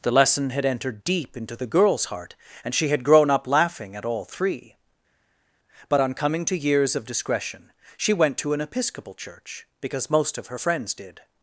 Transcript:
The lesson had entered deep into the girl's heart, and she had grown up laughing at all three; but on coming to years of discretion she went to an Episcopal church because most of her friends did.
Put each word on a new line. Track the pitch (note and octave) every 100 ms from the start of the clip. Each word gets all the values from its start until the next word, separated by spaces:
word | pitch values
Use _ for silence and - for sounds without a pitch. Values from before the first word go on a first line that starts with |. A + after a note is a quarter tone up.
The | B2
lesson | B2+ C3 - C#3
had | C3
entered | C3+ B2 C3 G#2+
deep | D#3+ F#3 C3 B2
into | A2+
the | A#2 A#2+
girl's | D#3+ G#3 C3+
heart, | - F#2 F2 - - -
and | A#2
she | - D3+
had | C#3+
grown | B2 D#3 D3
up | C3+ -
laughing | C#3+ E3+ - G2
at | G2+
all | A#2 A2+
three; | F2+ - F#3+ D3 A2+ _ _ _ _ _ _ _ _ _ _ - -
but | C#3+
on | C3
coming | B2+ D3 D#3+ E3+
to | F3+
years | C#3+ C#3+ C3+ C#3
of | A2+
discretion | A#2 - A2+ - - - _ - -
she | -
went | G3 D3+ C3
to | D3
an | D3
Episcopal | D3+ B3+ B3 - - -
church | - E2+ - - - _
because | C3 C3+ A#2
most | D#3 D3 -
of | -
her | B2
friends | E3+ E3 G#2
did. | - F#2+ - _ _